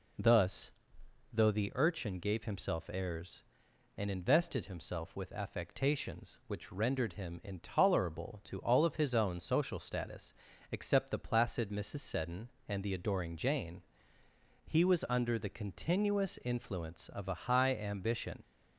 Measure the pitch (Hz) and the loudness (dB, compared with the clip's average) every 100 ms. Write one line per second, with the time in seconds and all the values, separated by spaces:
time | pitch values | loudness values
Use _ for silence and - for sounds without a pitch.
0 | _ - 104 117 92 - - _ _ - | _ 2 6 6 6 0 -6 _ _ -16
1 | - - - 110 110 104 101 - 160 - | -16 -16 -4 4 4 4 0 2 2 2
2 | 107 92 101 110 - 101 - 85 - 95 | -4 -2 0 0 -2 -4 -2 -2 -2 -2
3 | 92 82 92 - _ _ _ _ _ - | -2 -2 -6 -14 _ _ _ _ _ -6
4 | 101 95 90 156 - 123 92 87 - 85 | -2 -2 4 4 4 -4 -4 -8 -4 -4
5 | 82 - 92 98 101 92 85 - 139 151 | -4 -6 -6 -6 -4 -6 -8 -2 0 0
6 | - 85 92 - - 104 - 92 117 131 | -4 -8 -10 -14 -8 -8 -6 -2 0 0
7 | 113 - 90 85 101 92 - - 190 151 | -2 -4 -6 -6 -8 -10 -2 4 4 4
8 | 90 82 85 101 - 95 - 127 165 - | 2 -2 -8 -10 -8 -4 2 4 4 2
9 | 143 120 101 87 - 139 - 98 - 87 | 2 2 2 -2 0 0 0 -4 -4 -4
10 | - - - - - - - 113 - 139 | -4 -8 -12 -14 -20 -20 -10 -6 2 2
11 | - - - 113 117 - 104 104 104 143 | 2 -6 2 2 2 0 -2 -2 -2 -4
12 | - 87 80 87 117 _ - 101 98 92 | -2 -2 -2 -4 -8 _ -4 -2 0 0
13 | 101 98 82 82 123 147 82 90 - _ | 0 0 -2 -2 0 0 -4 -10 -16 _
14 | _ - _ _ _ _ - 151 180 175 | _ -20 _ _ _ _ 0 2 4 4
15 | - 123 120 117 101 - 104 - - 185 | 4 2 2 0 -2 -4 -4 -2 0 2
16 | 208 202 196 - 123 123 - 90 80 82 | 2 2 0 -2 -2 -2 -2 -4 -4 -6
17 | - - 95 90 - 127 131 110 104 101 | -8 -6 -4 -4 2 2 2 0 -2 -2
18 | 107 117 - 87 - _ _ | -2 -2 -4 -8 -14 _ _